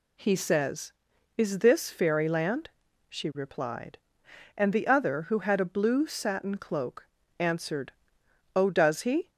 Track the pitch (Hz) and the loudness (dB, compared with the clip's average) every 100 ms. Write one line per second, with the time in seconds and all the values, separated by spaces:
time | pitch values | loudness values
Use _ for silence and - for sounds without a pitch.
0 | _ _ 214 190 - 160 139 - - _ | _ _ 0 0 2 0 0 -6 -14 _
1 | _ _ _ - 214 196 233 320 - - | _ _ _ -4 -2 4 4 4 -2 -2
2 | 170 156 160 160 165 262 330 _ _ _ | 0 2 0 0 0 -4 -8 _ _ _
3 | _ - 165 139 139 - 123 117 - - | _ -8 -8 -6 -10 -8 -8 -8 -12 -18
4 | _ _ _ - - - 202 208 - 269 | _ _ _ -20 -20 0 2 2 4 2
5 | 170 139 165 220 208 196 180 202 214 254 | 2 -2 -2 -2 0 0 0 0 2 2
6 | 311 - 220 196 196 202 - 160 127 - | -2 -4 -4 -4 -6 -8 -6 -6 -6 -10
7 | _ _ _ _ 170 165 - 151 131 _ | _ _ _ _ -2 -2 -4 -8 -8 _
8 | _ _ _ _ _ 190 196 175 156 156 | _ _ _ _ _ 2 2 4 4 4
9 | 247 302 - | -2 -2 -4